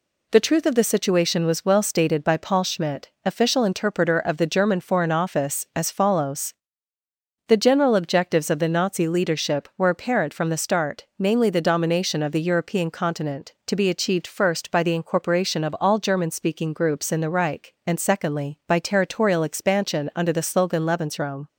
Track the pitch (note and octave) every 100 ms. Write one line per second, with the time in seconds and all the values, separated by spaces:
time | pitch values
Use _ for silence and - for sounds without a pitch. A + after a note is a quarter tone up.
0 | _ _ _ A3 - D#4 D#4 A#3+ G#3+ E3+
1 | - F3+ E3+ F3+ E3 E3 F#3+ G3 G3+ -
2 | D#3+ D#3 E3 D#3+ - F#3+ F3+ - D#3 C#3
3 | - _ F#3+ - A#3 C4 G#3+ F#3 G#3+ -
4 | E3 E3 - D#3 D#3+ F#3+ G3+ F3+ - F#3
5 | E3+ D#3+ F#3 D3+ C#3+ - - - E3 -
6 | G3 F#3 C#3+ C#3 - _ _ _ _ _
7 | _ _ _ _ - A3 B3 C#4 C#4 G#3
8 | E3+ F3+ F3+ E3+ D3+ D#3 E3 E3 F#3+ -
9 | E3 F3 F3+ D3+ - C#3+ - - F#3 E3+
10 | - B3 D3+ - E3 D#3+ - F3+ D3 -
11 | _ - G3 A#3 A3+ F3+ E3 E3+ E3 E3+
12 | F#3+ D#3 D3+ D#3+ F3 F3 - G3+ E3 -
13 | F3 E3 D3+ C#3 - _ - F#3+ G3 F3
14 | - F#3 - - F#3+ E3 - F3 E3+ E3
15 | - F3+ F3 F3 F#3+ E3 D#3 - F#3+ G#3+
16 | G3+ F#3+ E3 - E3+ - D#3+ D3+ E3 D3
17 | - D#3+ D#3+ F3+ E3+ - - _ - E3
18 | - G3 D#3+ D3 C#3+ C#3+ - E3+ - G3+
19 | F3+ - A3 E3+ D#3 - - G3+ G3+ E3
20 | C#3+ - E3+ E3 D#3+ F#3+ F3+ E3 D#3+ E3+
21 | D#3 - D3 C#3 D3